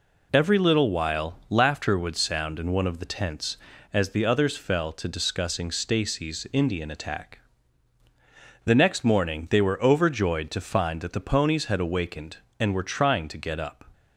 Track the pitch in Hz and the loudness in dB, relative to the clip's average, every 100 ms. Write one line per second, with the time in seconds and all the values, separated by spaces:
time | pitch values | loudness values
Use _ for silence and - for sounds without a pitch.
0 | _ _ _ 135 160 202 180 156 131 87 | _ _ _ 2 4 4 6 4 4 2
1 | 80 78 80 - - 107 131 143 - 95 | 0 0 -4 -8 0 4 4 2 0 0
2 | 85 80 - 80 78 78 85 92 92 82 | 0 -4 -4 -2 -4 -4 -2 0 0 -4
3 | - - 90 76 - - - - - 104 | -10 -6 -6 -4 -10 -10 -16 -20 -4 -2
4 | 95 107 107 127 147 - - 90 80 - | 0 0 0 2 0 -2 -2 -2 -2 -6
5 | 90 87 - - 95 - 85 - - 113 | -8 -4 -4 -4 -4 -4 -6 -6 -2 -2
6 | 104 - 80 80 - 135 139 90 78 76 | -2 -6 -8 -10 -4 -2 0 -2 -8 -10
7 | - 76 - - _ _ _ _ _ _ | -8 -8 -10 -20 _ _ _ _ _ _
8 | _ _ _ - - _ - 117 185 - | _ _ _ -20 -20 _ 4 6 6 4
9 | 117 104 85 78 82 110 98 95 123 147 | 2 4 2 -4 0 2 2 2 4 4
10 | 170 120 92 80 78 98 - 107 82 80 | 2 2 0 0 -4 -8 -2 0 0 -4
11 | 87 98 - 135 151 156 - 95 85 90 | -6 -8 0 0 2 -2 -2 -2 0 -2
12 | 87 78 78 - _ _ 107 92 90 - | -4 -8 -14 -16 _ _ 0 0 -4 0
13 | 139 117 78 80 80 80 78 - - _ | 0 0 -4 -8 -6 -6 -6 -10 -20 _
14 | _ | _